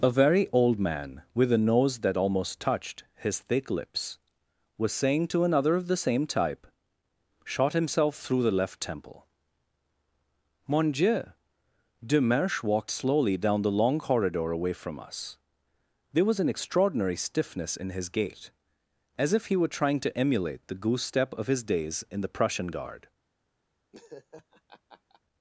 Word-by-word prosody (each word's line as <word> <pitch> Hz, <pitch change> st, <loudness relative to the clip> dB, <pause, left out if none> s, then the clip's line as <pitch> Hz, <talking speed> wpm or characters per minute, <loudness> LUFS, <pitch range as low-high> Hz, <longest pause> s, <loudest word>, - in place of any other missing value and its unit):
A 130 Hz, -, +7 dB
very 145 Hz, +10 st, +5 dB
old 120 Hz, -4 st, +4 dB
man 75 Hz, -6 st, -4 dB
with 125 Hz, +1 st, +4 dB
a 115 Hz, -, +6 dB
nose 120 Hz, +4 st, +3 dB
that 95 Hz, -, 0 dB
almost 95 Hz, -1 st, -1 dB
touched -, -, -3 dB
his -, -, -3 dB
thick -, -, -2 dB
lips, -, -, -4 dB, 0.6 s
was 110 Hz, -1 st, -1 dB
saying 145 Hz, +7 st, +1 dB
to 175 Hz, +1 st, +1 dB
another 160 Hz, -2 st, +3 dB
of 180 Hz, 0 st, -2 dB
the 185 Hz, 0 st, +1 dB
same 140 Hz, -3 st, +1 dB
type: -, -, -2 dB, 0.8 s
"Shot 135 Hz, +3 st, 0 dB
himself... 155 Hz, -2 st, +1 dB
through 130 Hz, -3 st, -1 dB
the 110 Hz, -5 st, +2 dB
left 95 Hz, 0 st, -3 dB
temple... -, -, -9 dB, 1.4 s
Mon 150 Hz, +2 st, +2 dB
Dieu!" 190 Hz, -, +1 dB, 0.7 s
De 145 Hz, +6 st, +3 dB
Mersch 125 Hz, +9 st, +2 dB
walked 110 Hz, 0 st, 0 dB
slowly 130 Hz, -7 st, +2 dB
down 105 Hz, +2 st, +1 dB
the 100 Hz, -1 st, 0 dB
long 125 Hz, +8 st, +3 dB
corridor 95 Hz, -, 0 dB
away 85 Hz, +2 st, -1 dB
from 85 Hz, -, -9 dB
us. -, -, -9 dB, 0.8 s
There 175 Hz, +5 st, +4 dB
was 225 Hz, -2 st, +2 dB
an 190 Hz, -, +2 dB
extraordinary 175 Hz, -, +1 dB
stiffness 95 Hz, -, -3 dB
in 95 Hz, -, -7 dB
his 90 Hz, -1 st, -5 dB
gait, 105 Hz, +2 st, -4 dB, 0.7 s
as 145 Hz, +8 st, +1 dB
if 220 Hz, 0 st, +2 dB
he 195 Hz, -, +1 dB
were 165 Hz, -3 st, +1 dB
trying 145 Hz, -1 st, +1 dB
to -, -, -4 dB
emulate 125 Hz, -9 st, 0 dB
the 95 Hz, -, -8 dB
goose 115 Hz, +5 st, 0 dB
step 130 Hz, -1 st, 0 dB
of -, -, -6 dB
his 135 Hz, -1 st, +1 dB
days 80 Hz, -8 st, -2 dB
in 100 Hz, +2 st, -5 dB
the 95 Hz, -, -5 dB
Prussian 110 Hz, -5 st, -1 dB
Guard. 85 Hz, -, -10 dB
125 Hz, 155 wpm, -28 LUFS, 95-150 Hz, 1.4 s, A